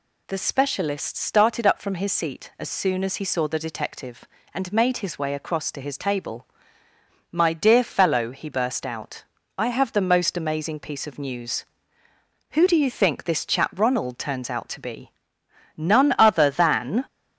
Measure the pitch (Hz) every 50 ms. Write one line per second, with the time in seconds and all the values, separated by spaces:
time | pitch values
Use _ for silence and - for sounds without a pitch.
0 | _ _ _ _ _ - 190 190 - - - - 277 269 - - 170 147 143 147
1 | - - - - - - - 214 208 233 - - 214 202 - - - 196 196 170
2 | 190 202 - - - 147 123 - - - _ - 175 - - - - 190 185 185
3 | 190 190 - - 196 - - 175 156 147 156 156 156 160 - - 147 - - -
4 | - 127 117 - - _ _ _ _ _ _ 180 190 180 196 220 240 254 247 -
5 | - 175 - - 143 139 143 143 - - 170 160 - - - 139 127 143 135 -
6 | - 202 202 196 - - 110 120 - _ _ _ _ _ _ _ _ _ _ _
7 | _ _ _ _ _ _ - 175 170 160 165 156 190 214 226 247 233 - - -
8 | 190 170 139 120 117 117 131 - - 151 - 131 123 127 - - - 131 120 110
9 | - _ - - - _ _ _ _ _ _ - 208 247 226 247 269 233 - 208
10 | 190 180 180 180 170 - - 175 160 156 156 156 151 - 156 151 - - 147 135
11 | - 151 139 - 143 135 123 120 120 117 - - - _ _ _ _ _ _ _
12 | _ _ _ _ _ _ _ _ _ _ - 302 339 359 349 311 285 262 - -
13 | 202 170 135 - - - 160 - - - - 185 156 - - 175 208 240 269 208
14 | 135 127 123 - - 151 135 127 123 - 127 117 - - - - 120 127 117 -
15 | 131 _ _ _ _ _ _ _ _ _ _ _ _ _ _ - 156 170 208 247
16 | 285 294 - - 220 220 - - 151 143 139 - 175 160 131 110 117 123 170 240
17 | 269 _ _ _ _ _ _